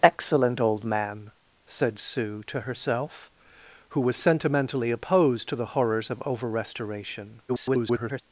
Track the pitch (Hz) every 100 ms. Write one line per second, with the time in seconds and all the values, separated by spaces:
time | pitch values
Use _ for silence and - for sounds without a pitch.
0 | 170 - - 147 123 123 113 107 110 107
1 | 104 107 107 _ _ _ - - 123 104
2 | - - 107 104 107 139 113 123 - 120
3 | 151 - - _ _ - - - _ 147
4 | 123 123 175 160 151 143 131 135 117 117
5 | - 185 151 120 - 123 113 135 120 110
6 | 110 131 147 120 120 113 110 - 107 104
7 | 98 - 104 113 - 123 - 131 110 117
8 | 117 131 _